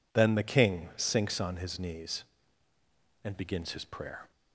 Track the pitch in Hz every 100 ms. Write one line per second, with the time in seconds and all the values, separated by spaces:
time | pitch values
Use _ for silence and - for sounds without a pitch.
0 | _ - 110 107 101 143 110 87 85 -
1 | - 117 101 - 90 90 90 - 92 82
2 | 82 - - _ _ _ _ _ _ _
3 | _ _ 104 98 92 92 82 - - -
4 | 69 - - _ _